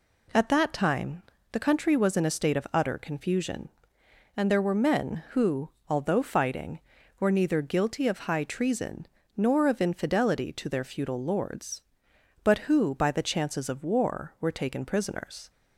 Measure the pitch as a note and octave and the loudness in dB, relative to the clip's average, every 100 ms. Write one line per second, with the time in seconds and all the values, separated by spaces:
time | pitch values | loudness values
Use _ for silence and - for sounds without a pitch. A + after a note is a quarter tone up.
0 | _ _ _ A3+ A3+ C#4+ D#4 - D#3+ C3 | _ _ _ 0 4 2 2 0 0 0
1 | C3 E3+ - _ _ A3+ - - - C#4+ | -4 -10 -16 _ _ -4 0 2 2 4
2 | G3 F#3 D#3+ - D#3 C#3 - E3 D3+ - | 4 2 0 0 0 0 0 0 0 -4
3 | - D3 - F#3 E3 - - _ _ _ | -8 -6 -2 -2 -2 -8 -10 _ _ _
4 | _ _ _ - G3+ G3+ G3 G3 C#4 B3+ | _ _ _ -2 2 2 2 2 2 2
5 | C#3 D#3+ - C4 G#3+ C3+ D#3 _ _ D3 | -2 -8 -4 2 2 0 -6 _ _ -2
6 | C#3+ G3 C#4 F#3 C3 C3 D#2 D#3+ _ _ | 2 0 2 0 0 -2 -10 -12 _ _
7 | _ _ G3 G3 F3+ D#3+ C#3+ F3 G#3+ - | _ _ 0 2 2 0 0 0 0 0
8 | C4 F#3+ - D#3+ D3 - B3 A3+ - - | -2 0 -2 -2 -2 -2 -2 -2 -6 -8
9 | - _ _ - A3 C#4+ D4 A3+ F3 F3 | -16 _ _ 0 2 4 4 2 0 0
10 | D#3+ F#3 A#3+ C3+ B2+ - D3 C3+ B2+ - | 0 2 2 0 -4 -6 -4 -4 -4 -6
11 | C3+ B2+ C3+ G3 - - - - _ _ | -4 -4 -2 -2 -4 -8 -12 -14 _ _
12 | _ _ _ _ - G#3 - D4+ F3 C3+ | _ _ _ _ 2 2 4 2 2 2
13 | D3 D3+ - E3+ D3 - C3+ C3 D#3 A#3 | 0 2 -2 -2 -2 -4 -6 -6 -2 0
14 | A3 - - _ E3 - C3+ - C3 C#3+ | 0 -2 -10 _ -6 -4 -6 -6 -2 -2
15 | - - - - - _ _ | -2 -8 -10 -16 -18 _ _